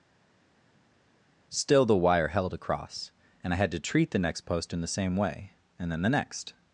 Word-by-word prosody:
Still 140 -2 +5
the 110 -4 +5
wire 90 -3 +4
held 95 -3 -1
across, - - -6 0.3
and 90 - -3
I - - +1
had 100 0 +1
to 85 - -4
treat 160 +1 +1
the - - +1
next 85 -2 -2
post 85 -1 -4
in 85 -2 -4
the 85 - -5
same 95 -3 -1
way, 100 -1 -3 0.3
and 85 -2 -4
then 80 +1 -3
the - - +3
next. - - -2
90 Hz, 185 wpm, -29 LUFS, 85-100 Hz, 0.3 s, Still